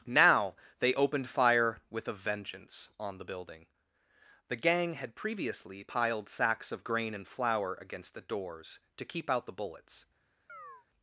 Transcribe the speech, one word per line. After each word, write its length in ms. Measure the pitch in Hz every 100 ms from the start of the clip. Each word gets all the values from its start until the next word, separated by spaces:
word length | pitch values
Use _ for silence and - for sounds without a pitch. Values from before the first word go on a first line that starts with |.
Now 500 | - 131 170 131 98 - - _
they 140 | 127
opened 340 | 127 139 139 123
fire 500 | - 123 120 117 113 _
with 180 | 113 120
a 60 |
vengeance 760 | 101 95 104 101 95 101 - - -
on 180 | 104 95
the 80 |
building. 440 | 92 92 87 80 85 _ _ _ _ _ - - _
The 80 |
gang 380 | 117 165 175 170
had 220 | 160 120
previously 680 | - 214 214 127 101 95 98
piled 480 | 101 123 117 110 104
sacks 420 | - 120 113 -
of 140 | 104
grain 300 | - 113 113
and 120 | 104 95
flour 480 | - 120 113 95
against 400 | 92 98 92 -
the 60 | 110
doors, 580 | 104 107 92 80 80 - _ -
to 80 |
keep 240 | 120 170 151
out 200 | 127 -
the 60 |
bullets. 520 | 92 101 76 _ - - _ _ _ _ 1077 1077 960 _ _